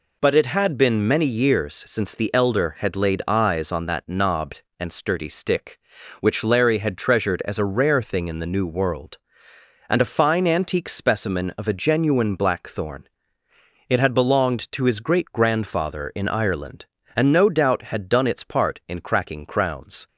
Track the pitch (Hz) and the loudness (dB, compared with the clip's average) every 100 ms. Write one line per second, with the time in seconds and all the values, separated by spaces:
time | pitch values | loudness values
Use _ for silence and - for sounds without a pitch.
0 | _ _ 143 143 131 180 196 127 131 110 | _ _ 4 4 2 0 0 4 4 4
1 | 104 151 151 113 135 110 73 - - - | 2 2 0 2 2 2 0 -6 -4 -2
2 | 101 - 110 123 127 104 85 - 101 95 | -2 -2 0 2 2 2 -2 -2 -4 0
3 | 98 95 - 110 107 82 80 87 85 82 | 0 0 0 0 2 0 -2 -4 -4 -6
4 | - 92 98 82 73 - _ _ 87 - | -4 0 0 0 -4 -10 _ _ -4 -4
5 | - 90 76 - - 95 - - _ - | -2 -4 -2 -4 -2 -2 -4 -20 _ -20
6 | - - 107 - 110 120 120 110 107 92 | -20 0 0 0 0 2 2 2 -2 -4
7 | - 117 101 90 - 104 101 101 147 143 | 0 0 0 -2 -2 -2 -2 0 2 0
8 | 113 92 85 82 82 95 90 82 95 76 | 0 -4 -2 -4 -2 -2 -2 -2 -2 -2
9 | - - _ _ - - - _ - 123 | -10 -20 _ _ -20 -20 -20 _ -2 0
10 | - - 151 170 180 165 190 180 - - | 2 2 2 2 2 2 0 -2 0 0
11 | - 107 107 90 90 - 107 98 - 156 | 2 0 0 0 -2 -2 -4 0 0 2
12 | 160 131 107 95 98 87 - - 78 67 | 2 2 0 0 0 0 -6 -8 -8 -10
13 | - _ _ _ _ _ _ _ _ 123 | -16 _ _ _ _ _ _ _ _ 2
14 | 135 120 127 135 131 120 - - 127 104 | 2 2 4 4 2 -2 -6 0 0 0
15 | - 90 - 113 113 110 107 92 78 73 | 0 -2 -2 0 2 2 -2 -4 -4 -6
16 | 73 - 98 110 107 80 71 - - _ | -8 -4 -2 0 0 -2 -6 -14 -20 _
17 | _ - 135 160 208 156 139 127 - 110 | _ 0 2 4 4 4 0 0 -4 -8
18 | 92 120 131 - - 139 87 - - 87 | 0 0 2 -2 -4 -2 -2 -4 -10 -10
19 | - 107 - 76 76 104 92 71 - - | -2 -2 -2 -12 -6 -2 -2 -4 -10 -12
20 | - | -12